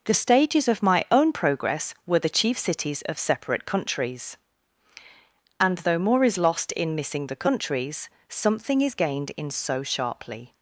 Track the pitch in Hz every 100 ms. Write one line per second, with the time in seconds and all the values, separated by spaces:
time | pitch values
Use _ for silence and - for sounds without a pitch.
0 | - 214 - 247 294 311 247 220 196 180
1 | - 254 311 - 151 139 104 151 - -
2 | - 170 160 - 220 247 - 165 147 143
3 | - 156 - 135 - 127 - 196 - -
4 | 123 127 - - _ _ _ _ _ -
5 | - - _ _ _ _ 185 180 175 170
6 | 196 254 262 190 170 170 - - 165 156
7 | 143 147 139 135 277 254 - 135 131 151
8 | - _ _ - 214 220 - 269 277 -
9 | 160 139 143 - 151 - - 131 139 -
10 | 123 - - 113 123 _